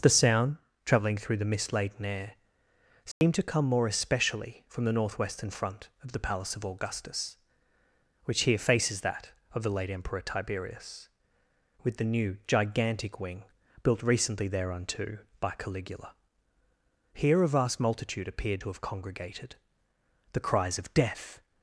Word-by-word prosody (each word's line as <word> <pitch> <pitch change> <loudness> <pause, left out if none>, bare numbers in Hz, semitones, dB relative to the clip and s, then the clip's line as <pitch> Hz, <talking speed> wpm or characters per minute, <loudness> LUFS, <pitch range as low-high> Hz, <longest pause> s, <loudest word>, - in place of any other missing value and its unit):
The 145 - +10
sound 125 +3 +7 0.3
travelling 105 -2 +4
through 110 +2 -1
the 105 +1 -1
mist 105 -1 0
laden 100 -1 -1
air 100 +1 -5 0.7
seemed 165 +1 +3
to 195 - +3
come 155 -4 +1
more 125 -2 +4
especially 115 +1 +1
from 120 - -4
the 110 - +2
northwestern 110 -2 -2
front 100 +1 -6
of 130 - -11
the - - -4
palace 95 -2 -3
of 105 -1 -8
Augustus, 95 -1 -5 0.9
which - - +2
here 120 -3 +5
faces 110 -3 +4
that - - -4 0.2
of 120 - -2
the 110 - 0
late 95 -1 -2
Emperor 95 -2 -5
Tiberius, - - -6 0.8
with 125 - -1
the - - -1
new 110 -4 0
gigantic 105 0 +1
wing 95 +2 -8 0.4
built 120 -4 +4
recently 115 -3 +3
thereunto 95 +3 -4 0.2
by - - -1
Caligula. 95 0 -9 1.0
Here 160 +5 +5
a - - +6
vast 130 -5 +2
multitude 115 -5 -1
appeared 95 +1 -3
to 100 - -6
have 95 - -8
congregated. 95 -2 -9 0.7
The - - -2
cries 90 -1 +2
of - - -10
"Death!" - - +1
105 Hz, 145 wpm, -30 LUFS, 100-120 Hz, 1.0 s, The